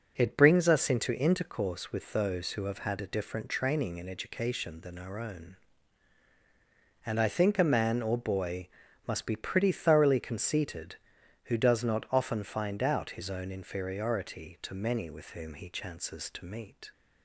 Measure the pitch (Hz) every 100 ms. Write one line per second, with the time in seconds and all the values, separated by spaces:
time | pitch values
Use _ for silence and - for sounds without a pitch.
0 | _ - 120 - 147 180 170 156 - 120
1 | - 120 147 180 - - 98 87 - 101
2 | - 110 101 90 87 - 98 95 107 101
3 | 98 107 - 113 - - 131 151 104 87
4 | 90 92 - - 117 120 90 80 90 87
5 | 92 101 113 87 82 95 _ _ _ _
6 | _ _ _ _ _ _ _ _ _ _
7 | - 110 110 - 185 202 165 120 113 120
8 | 113 120 113 98 90 90 87 - - _
9 | - 110 - - - 190 196 - - 151
10 | 143 131 - 113 - 151 147 82 78 -
11 | _ _ _ _ - 113 123 117 117 110
12 | - 131 - 110 101 107 107 101 131 131
13 | - - 95 92 92 95 - 98 92 98
14 | 113 110 - - 80 90 - 95 110 120
15 | 85 76 - 87 80 76 90 - 92 80
16 | - 80 - - 90 110 104 - - _
17 | _ _